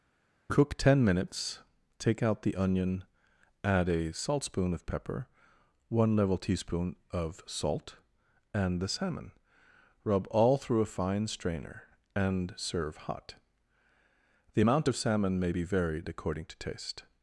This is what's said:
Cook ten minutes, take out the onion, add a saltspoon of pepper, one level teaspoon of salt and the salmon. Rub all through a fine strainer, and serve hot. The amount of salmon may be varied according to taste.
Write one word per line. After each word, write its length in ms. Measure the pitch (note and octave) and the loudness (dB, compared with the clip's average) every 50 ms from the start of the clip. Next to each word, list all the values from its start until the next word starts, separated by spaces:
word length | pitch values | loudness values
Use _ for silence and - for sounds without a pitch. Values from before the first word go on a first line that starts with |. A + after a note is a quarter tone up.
| _ _ _ _ _ _ _ _ _ - | _ _ _ _ _ _ _ _ _ 0
Cook 260 | - - D3 - - | 4 4 4 4 0
ten 280 | - - C#3 C#3 C#3 B2 | 2 4 6 6 8 6
minutes, 560 | G#2 F2 F2+ F#2+ - - - - - - - - _ _ _ _ _ _ | 4 4 2 0 -4 -8 -10 -10 -10 -10 -12 -18 _ _ _ _ _ _
take 240 | _ - A#2 A2 - | _ 0 0 0 2
out 220 | B2 A2+ G#2+ - - | 0 0 0 0 -2
the 140 | G#2+ - | -2 0
onion, 480 | F2+ F#2+ F#2+ F#2 F#2 F#2 F#2 F#2 F#2+ - _ _ _ _ _ _ _ _ _ _ _ - | 2 0 2 2 0 0 -2 -4 -4 -8 _ _ _ _ _ _ _ _ _ _ _ -2
add 240 | G2+ G2 F#2 F2 | 2 2 2 2
a 240 | F2+ E2+ E2 E2 D#2+ | 2 0 0 -2 -4
saltspoon 640 | E2 - - - D3 C#3+ - - - G2 F#2 F2+ F2 | -6 -6 -4 -2 -2 -2 -4 -4 -2 -2 0 0 -2
of 120 | D#2+ _ | -4 _
pepper, 440 | - - D#2 - - - - B2+ _ _ _ _ _ _ _ _ _ _ _ _ | -6 -6 -6 -6 -6 -8 -8 -8 _ _ _ _ _ _ _ _ _ _ _ _
one 300 | _ A#2 A2+ A2+ A2 G#2+ | _ 0 2 4 4 4
level 200 | G#2+ G2+ F#2+ F#2 | 4 4 2 2
teaspoon 600 | F2 - - F#2 E2+ - - F2 E2+ F2+ F2+ - _ _ _ | 0 2 0 0 0 0 -4 -4 -2 -2 -4 -6 _ _ _
of 300 | - F2+ E2 D#2+ - - - | -4 -4 -4 -4 -6 -12 -14
salt 480 | - - - - D2+ D#2 D#3+ - - - - _ _ _ _ _ _ _ _ _ _ - | -12 -8 -4 -2 -2 -2 -2 -6 -12 -20 -20 _ _ _ _ _ _ _ _ _ _ -2
and 280 | G#2+ F#2+ F2+ F2+ F2 | -2 0 0 0 -2
the 80 | F#2 F#2+ | -2 -4
salmon. 420 | - - G3 F#3+ D3+ - - - _ _ _ _ _ _ _ _ _ - _ _ _ _ _ | -4 -4 -4 -6 -6 -8 -10 -14 _ _ _ _ _ _ _ _ _ -20 _ _ _ _ _
Rub 240 | A2 G2+ F#2+ - - | 2 2 2 0 2
all 280 | - A2 A2+ B2 C#3 | 4 4 6 6 4
through 240 | C3+ - - A#2+ A2+ | 2 0 0 2 2
a 40 | G#2+ | 2
fine 440 | - - - F2+ F#2 G2 G2+ G#2+ G#2+ | 0 -2 -2 -2 0 0 0 -2 -4
strainer, 560 | - - - F2+ E2+ D2+ A1+ - - - - _ _ _ _ _ _ | -6 -4 -4 -4 -4 -4 -8 -12 -16 -18 -20 _ _ _ _ _ _
and 360 | G2+ G2 F#2+ F#2+ F#2 F2+ F2+ - | 0 2 2 2 0 -2 -4 -6
serve 400 | - - - - F2+ D#2 D2+ D#2 | -10 -8 -4 -2 -2 -2 -2 -6
hot. 380 | - - - - - _ - - _ _ _ _ _ _ _ _ _ _ _ _ _ _ _ _ _ _ _ _ _ _ _ _ | -8 -8 -8 -8 -8 _ -18 -20 _ _ _ _ _ _ _ _ _ _ _ _ _ _ _ _ _ _ _ _ _ _ _ _
The 80 | A#2 | 4
amount 300 | G#2+ A2+ B2+ D#3+ D#3 | 4 6 4 4 2
of 80 | C3+ A#2+ | 0 -2
salmon 460 | - - A#2+ G#2+ G#2+ G2+ F#2+ F#2+ F#2 | 0 0 0 0 2 2 0 0 0
may 100 | F2+ F2 | 0 0
be 160 | F2 F2+ E2+ | 0 -2 -2
varied 460 | E2 G2+ F#2 F2 E2 D#2 D#2+ E2+ E2+ | 0 0 0 0 0 -2 -4 -8 -10
according 340 | D#2+ - - F2 D2+ D#2 D#2+ | -12 -6 -4 -4 -4 -4 -8
to 140 | - - _ | -12 -16 _
taste. 460 | - - - - - - - - - _ _ _ | -10 -10 -10 -10 -12 -12 -14 -14 -18 _ _ _